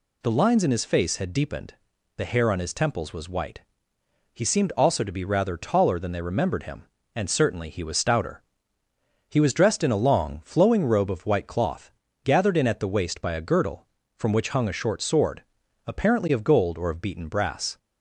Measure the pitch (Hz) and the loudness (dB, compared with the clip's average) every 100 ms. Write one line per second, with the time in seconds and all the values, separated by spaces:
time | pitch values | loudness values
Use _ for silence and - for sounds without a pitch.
0 | _ _ 123 113 214 240 170 117 - 151 | _ _ -2 2 4 4 2 0 0 0
1 | 87 - 92 90 147 69 50 _ _ _ | 0 -4 -4 -2 -4 -6 -12 _ _ _
2 | _ - 95 120 117 95 87 - 156 87 | _ -10 -2 0 2 0 -4 -4 -4 -4
3 | 78 85 82 90 76 - _ _ _ _ | -8 -10 -6 -6 -6 -10 _ _ _ _
4 | _ _ _ - 117 196 196 - 151 - | _ _ _ -8 -2 0 0 2 2 2
5 | 101 90 90 101 95 87 - 180 165 90 | -4 -4 -2 0 0 -6 0 2 2 2
6 | 87 87 87 98 180 98 - 71 - _ | -4 -6 -4 -2 -2 -2 -8 -14 -18 _
7 | _ 117 95 - 156 87 80 - 80 78 | _ -8 -4 2 0 0 -10 -8 -6 -2
8 | - 117 90 - _ _ _ _ _ _ | 0 0 -2 -12 _ _ _ _ _ _
9 | _ _ _ 147 147 - 196 - 147 101 | _ _ _ 2 2 4 2 4 0 2
10 | 127 113 76 76 - 151 208 226 135 107 | 2 2 0 -8 -4 4 4 4 4 2
11 | 95 90 104 101 - - 101 64 - _ | 2 -4 0 -2 0 -2 -2 -4 -18 _
12 | _ _ - 147 196 165 127 104 101 101 | _ _ 2 4 4 2 0 0 -2 0
13 | 87 - 92 82 82 175 113 - _ _ | -2 -4 -4 -4 0 0 0 -6 _ _
14 | _ _ 113 107 - 135 110 - 117 95 | _ _ 0 0 0 -2 -2 -2 -4 -4
15 | - 156 95 69 _ _ _ _ - - | 0 2 2 -2 _ _ _ _ -12 -2
16 | 202 240 175 127 107 143 87 82 87 80 | 0 2 2 0 4 4 4 -2 -4 -2
17 | 101 90 80 104 92 60 - - _ _ | -6 -6 -6 -2 -4 -4 -10 -10 _ _